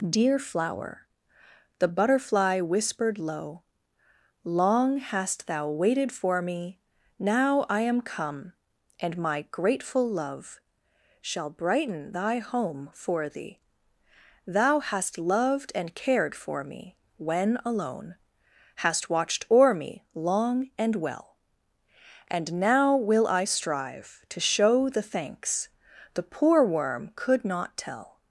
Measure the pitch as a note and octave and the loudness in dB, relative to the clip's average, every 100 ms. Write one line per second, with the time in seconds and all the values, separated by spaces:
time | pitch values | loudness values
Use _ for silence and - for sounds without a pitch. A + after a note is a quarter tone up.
0 | E3+ A3 B3 C4+ - E3+ E3 F#2+ - - | 0 2 2 2 -2 -4 -4 -6 -10 -14
1 | _ _ _ _ - - _ _ F3 F3 | _ _ _ _ -20 -20 _ _ 0 2
2 | A3+ C4+ - G#3 F#3+ F#3 E3+ F#3+ G#3+ - | 4 4 4 2 4 2 2 0 0 -2
3 | A3+ G#3 D#3 D#3 D#3 E3+ _ _ _ _ | -2 -2 -6 -6 -10 -14 _ _ _ _
4 | _ _ _ _ E3+ E3+ F#3 A3+ C4 C#4 | _ _ _ _ -2 2 4 4 2 0
5 | C4 G3 F#3+ - - D#3 D3+ D3+ F#3+ C4 | -2 -4 -4 -6 -6 -4 -4 0 2 2
6 | C4+ - F#3 F3+ F3 F3 F3 - _ _ | -2 -2 0 0 -2 -6 -8 -14 _ _
7 | _ _ G3 A#3 C4+ C#4+ - G#3 A#3 A#3+ | _ _ 0 2 2 2 2 0 2 0
8 | - - D3+ C#3+ F3+ _ _ _ _ - | -2 -6 -6 -6 -14 _ _ _ _ -6
9 | F3 E3+ E3 D3 D3+ - F#3 C4+ - C4 | -6 -2 -2 -2 -6 0 0 0 -2 -2
10 | A#3+ F#3+ C#3+ C3+ - - _ _ _ _ | 0 -2 -4 -8 -14 -20 _ _ _ _
11 | _ _ - F#3 D3+ - E3+ A#3+ D4 E3 | _ _ -10 -6 -8 -4 0 0 0 -6
12 | C#3+ F3 G3+ A#3+ G#3 B3 G3+ C#3 C#3 - | -6 -4 -2 -2 -2 -2 -2 -4 -12 -8
13 | - E3+ D3 C#3+ G#2 - _ _ _ _ | -4 -2 -2 -8 -14 -16 _ _ _ _
14 | _ _ - _ - F#3 C4 D4+ - G3+ | _ _ -20 _ -4 0 2 2 0 -4
15 | - - E3+ G3+ B3+ C#4 C#4 - F3 - | -4 -4 0 2 2 0 -2 -6 -6 -6
16 | - B3+ D3+ - - D3 C#3 - F#3 _ | 0 2 0 -4 -8 -6 -8 -14 -16 _
17 | _ _ D#3 E3+ G3+ A#3+ A#3+ A3+ D3 B2+ | _ _ -2 0 0 0 -2 -4 -4 -8
18 | E3 F3+ _ _ _ _ _ - E3+ D#3+ | -14 -18 _ _ _ _ _ 0 0 0
19 | - E3 E3 - - A#3 C4+ F3+ C#3 - | 0 0 0 -4 4 8 8 4 -6 -12
20 | _ D#3+ E3 G3 A#3 B3 C4 - A3+ G#3+ | _ -4 0 0 2 -2 -4 -2 -2 0
21 | D3+ A#2+ - _ _ _ _ _ _ _ | -2 -6 -14 _ _ _ _ _ _ _
22 | - - _ F3 D#3+ E3+ G3+ C4 C#4 C#4 | -20 -20 _ -4 -2 0 4 4 4 4
23 | G#3+ A3 A3+ F3+ F#3+ - E3+ C#3 C3 - | 4 4 4 2 0 -2 -2 -4 -4 -10
24 | - - _ - - - G#3 B3 C4+ A3 | -16 -20 _ -4 -2 4 6 6 2 -2
25 | G#3 F#3+ C#3+ - - - - _ _ - | -4 -6 -6 -8 -4 -4 -6 _ _ -20
26 | - - F3 - D4+ E4 A#3 D#3+ C#3 A#2+ | -8 -8 -8 2 6 6 6 2 -2 -4
27 | - - - C4 G#3+ F3+ - - - A#2+ | -8 -8 0 0 0 -4 -6 -10 -12 -12
28 | - _ _ | -14 _ _